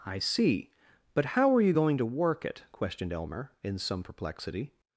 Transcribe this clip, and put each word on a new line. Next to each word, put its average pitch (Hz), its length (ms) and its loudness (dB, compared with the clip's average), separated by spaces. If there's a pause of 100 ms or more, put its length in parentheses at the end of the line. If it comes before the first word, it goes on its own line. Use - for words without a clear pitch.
"I 95 140 -8
see; 135 540 0 (420)
but 143 220 0
how 269 180 6
are 240 60 6
you 196 140 6
going 156 260 4
to 120 80 2
work 151 400 -2
it?" - 160 -8 (100)
questioned 92 400 -4
Elmer, 82 400 -6 (120)
in 98 160 -4
some 92 240 -6
perplexity. 90 720 -8 (200)